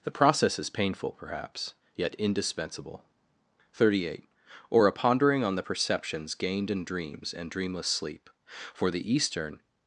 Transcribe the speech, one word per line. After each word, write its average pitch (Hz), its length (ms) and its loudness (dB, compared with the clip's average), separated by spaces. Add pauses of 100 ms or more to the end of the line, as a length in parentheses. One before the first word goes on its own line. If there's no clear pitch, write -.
The - 80 -6
process 139 460 4
is - 120 -6
painful, - 420 -2
perhaps, - 640 -10 (200)
yet 82 200 -2
indispensable. 90 880 -4 (720)
Thirty 104 260 6
eight. 82 260 -6 (420)
Or 110 180 8
a 92 40 6
pondering 131 540 4
on 95 120 0
the 92 60 -2
perceptions - 760 -4
gained 98 340 -2
in 98 140 -2
dreams 82 500 -8
and 85 160 -10
dreamless 92 380 -4
sleep. - 420 -6 (440)
For 92 180 0
the 92 220 -2
Eastern 82 480 -2 (240)